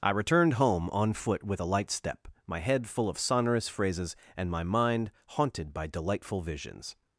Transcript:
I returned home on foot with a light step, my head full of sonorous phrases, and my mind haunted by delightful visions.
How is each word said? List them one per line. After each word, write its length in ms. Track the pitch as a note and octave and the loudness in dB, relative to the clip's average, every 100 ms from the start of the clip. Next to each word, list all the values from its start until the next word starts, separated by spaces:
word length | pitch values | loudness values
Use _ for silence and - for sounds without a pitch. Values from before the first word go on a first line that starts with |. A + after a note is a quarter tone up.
I 60 | G2 | 2
returned 440 | G2+ G#2 E3+ E3+ | 0 4 6 6
home 360 | A#2 C3+ F2 E2+ | 6 4 4 0
on 240 | G2+ G#2+ | 2 2
foot 300 | G#2+ - G2 | 0 0 -2
with 180 | G2+ F#2+ | 0 -2
a 60 | F2 | 0
light 240 | G2 G2+ | 0 0
step, 400 | - D#2+ C2 - - - | -4 -6 -8 -14 -18 -8
my 120 | E2+ | -6
head 280 | F#2 C3+ A2+ | 0 0 0
full 220 | - G#2+ | -2 -2
of 80 | E2+ | -2
sonorous 500 | - B2 A#2+ A#2 - | 0 2 4 2 0
phrases, 480 | - G2 F2 F2 - - | 0 0 0 -4 -8 -14
and 160 | - F2+ | -6 -4
my 140 | E2+ | -2
mind 480 | E2+ A2 A#2+ A#2 A2+ _ _ | 0 2 2 0 -2 _ _
haunted 460 | - C#3+ - D2+ | -2 -2 -2 -8
by 140 | D#2 D#2 | -8 -6
delightful 520 | E2+ D#2+ G2+ - G2 | -4 -2 -2 -2 -4
visions. 560 | E2 D2 - G1+ - - _ | -4 -8 -10 -14 -16 -18 _